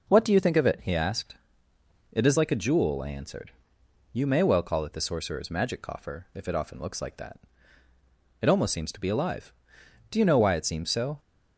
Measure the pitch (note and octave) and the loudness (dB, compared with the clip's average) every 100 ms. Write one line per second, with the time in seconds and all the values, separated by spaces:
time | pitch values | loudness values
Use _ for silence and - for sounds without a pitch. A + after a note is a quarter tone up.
0 | _ G#3 A3+ G3 F#3 D#3+ B2+ - - E2+ | _ 4 6 4 6 4 4 2 -2 0
1 | E2 A2+ - - _ _ _ _ _ _ | 0 -4 -10 -20 _ _ _ _ _ _
2 | _ - B2+ D3 D#3+ B2 F2+ D#3+ F2 C#2 | _ 0 2 2 0 -2 0 0 0 -2
3 | C#2 C#2+ C#2+ - - _ _ _ _ _ | -6 -10 -12 -14 -16 _ _ _ _ _
4 | _ A2+ C#3 C#3 F#3+ F#2 - D#2+ D2+ - | _ -4 0 2 4 2 2 -4 -4 -8
5 | - E2 - D2 - E2+ A#2+ - - - | -6 -6 -6 -8 -6 -4 -4 -6 -10 -12
6 | - D2 - - F#2 E2+ D2+ B1+ D#2 - | -12 -14 -14 -12 -4 -4 -6 -8 -10 -8
7 | C2 - - - _ _ _ _ _ _ | -10 -10 -16 -16 _ _ _ _ _ _
8 | _ _ _ _ A2+ F#3+ A2 - D#2 - | _ _ _ _ 0 2 0 -4 -8 -6
9 | F#2 A2 E3+ - - _ _ - - _ | -4 -2 -4 -8 -14 _ _ -20 -20 _
10 | _ G#3+ G3+ C3+ G#2 E2 - D#2+ E2+ A#2 | _ 0 4 4 4 2 -2 -6 -4 -4
11 | C3 D3 _ _ _ | -4 -8 _ _ _